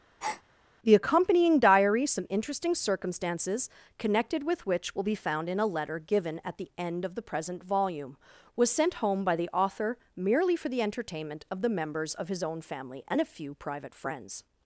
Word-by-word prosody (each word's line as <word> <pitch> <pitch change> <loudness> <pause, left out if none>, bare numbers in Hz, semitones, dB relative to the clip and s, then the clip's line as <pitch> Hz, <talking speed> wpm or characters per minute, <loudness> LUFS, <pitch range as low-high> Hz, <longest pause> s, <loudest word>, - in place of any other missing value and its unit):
The 220 -2 +10
accompanying 340 - +5
diary 205 +5 +7
some 190 -8 -1
interesting 290 - -1
circumstances 185 - -2 0.3
connected 230 +8 +1
with 340 -2 -2
which 180 -2 -2
will 195 - -2
be 210 +1 0
found 155 -4 -3
in 185 +3 -2
a 220 - +3
letter 160 -4 -3
given 165 -1 -1
at 180 - -8
the 190 - -10
end 175 +1 -4
of 180 - -7
the 235 - -6
present 175 +1 -6
volume 180 -8 -2 0.4
was 240 -1 +4
sent 315 +7 +2
home 195 -3 0
by 180 -3 +2
the 170 +1 -3
Author 215 +5 0 0.2
merely 265 - +3
for 310 -2 -5
the 250 -2 -1
entertainment 160 -9 -5
of 190 - -6
the 240 - +2
members 155 -4 -3
of 195 -1 -7
his 190 -1 -4
own 160 -1 -4
family 130 -4 -11
and 300 - +2
a - - -1
few 150 - -12
private 145 -2 -9
friends. - - -9
195 Hz, 185 wpm, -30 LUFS, 165-235 Hz, 0.4 s, The